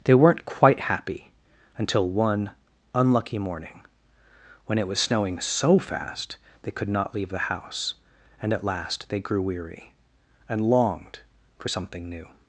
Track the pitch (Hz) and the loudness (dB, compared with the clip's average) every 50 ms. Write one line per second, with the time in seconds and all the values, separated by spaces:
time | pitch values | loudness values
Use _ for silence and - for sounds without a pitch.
0 | _ - 131 127 147 170 170 - - - - - 139 135 131 - - - 98 - | _ 8 8 8 8 6 6 4 -6 -14 2 6 6 6 6 4 -2 -4 -4 -4
1 | - - - - - - _ _ _ _ _ _ _ _ _ - 110 - - 107 | -4 -10 -10 -10 -12 -20 _ _ _ _ _ _ _ _ _ -6 -4 0 2 2
2 | 92 90 92 104 110 110 104 104 101 101 - _ _ _ _ _ _ _ - 123 | 2 2 2 2 2 2 2 0 -2 -4 -8 _ _ _ _ _ _ _ 0 2
3 | 127 127 123 117 113 - - 104 98 95 87 80 78 - - - - - _ _ | 4 4 4 2 0 -2 -6 -4 -4 -4 -6 -8 -12 -14 -18 -20 -20 -20 _ _
4 | _ _ _ _ _ _ _ _ - - - _ _ - 110 110 101 92 101 - | _ _ _ _ _ _ _ _ -20 -20 -20 _ _ -2 -2 0 0 -2 -2 -4
5 | - - 120 110 104 92 90 85 - - - - - 147 185 185 - - 85 76 | -2 0 0 0 0 0 -4 -6 -6 -6 -4 0 4 4 4 4 4 -2 -8 -8
6 | 76 - - - - - - - _ - - _ - 117 - - 104 101 101 101 | -8 -8 -10 -12 -12 -12 -14 -20 _ -20 -20 _ -10 -10 -6 -4 -4 -2 0 -2
7 | 98 - - 107 98 90 95 87 - - 92 85 - - - - - - - _ | -2 -2 -4 -6 -6 -4 -6 -6 -4 -4 -6 -8 -8 -12 -10 -8 -8 -8 -8 _
8 | _ _ _ _ _ _ _ _ - 107 110 - - 101 95 87 82 - - - | _ _ _ _ _ _ _ _ -2 -2 -2 0 0 -4 -4 -4 -6 -8 -10 -10
9 | - _ 104 101 101 - 107 98 95 95 90 87 82 82 87 - - - _ _ | -8 _ -6 -6 -4 -2 -2 0 0 -2 -4 -6 -8 -10 -14 -16 -20 -20 _ _
10 | _ _ _ _ _ _ _ _ _ - 117 107 110 110 123 127 120 107 87 82 | _ _ _ _ _ _ _ _ _ -6 -2 0 2 4 4 4 4 2 -2 -6
11 | - - - - - _ _ _ _ _ _ _ - - - - 90 90 - 90 | -12 -20 -20 -20 -20 _ _ _ _ _ _ _ -8 -6 -6 -6 -8 -8 -10 -12
12 | 87 87 85 82 - - - _ _ | -10 -10 -12 -12 -14 -18 -20 _ _